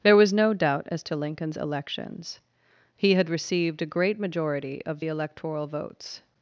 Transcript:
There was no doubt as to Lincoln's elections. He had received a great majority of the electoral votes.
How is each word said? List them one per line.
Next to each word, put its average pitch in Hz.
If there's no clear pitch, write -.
There 208
was 208
no 214
doubt 156
as 165
to -
Lincoln's 156
elections. -
He 196
had 180
received 165
a 165
great 185
majority 151
of 151
the 160
electoral 156
votes. -